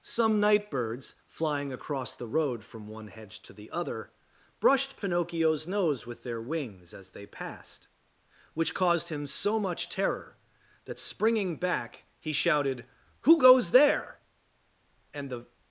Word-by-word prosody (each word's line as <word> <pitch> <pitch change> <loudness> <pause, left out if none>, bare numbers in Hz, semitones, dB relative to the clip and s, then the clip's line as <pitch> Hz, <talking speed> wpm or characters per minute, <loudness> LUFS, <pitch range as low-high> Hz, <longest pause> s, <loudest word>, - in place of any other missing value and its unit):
Some 220 -2 +2
night 210 0 +3
birds 125 -1 -3
flying 145 -3 -3
across 130 0 -5
the 120 -2 -8
road 125 -3 -1
from 110 -3 -13
one 110 0 -11
hedge 110 -3 -12
to - - -11
the 105 +2 -14
other 175 +1 -5 0.5
brushed 270 0 +2
Pinocchio's 170 -4 0
nose 170 - -1
with 120 - -10
their 115 -2 -5
wings 115 - -6
as 95 -1 -12
they 100 - -12
passed, - - -10 0.7
which 165 +1 +2
caused 170 -2 +1
him 145 -2 -5
so 205 +9 +1
much 185 -5 -2
terror 195 0 -3 0.5
that, - - -8
springing 215 -6 +1
back, 165 -9 -3
he 155 - -5
shouted: 140 -5 +2 0.3
"Who 325 +4 +7
goes 255 - +7
there?" 285 +3 +4 0.9
and 140 -2 -7
the 120 -2 -8
155 Hz, 145 wpm, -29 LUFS, 120-190 Hz, 0.9 s, Who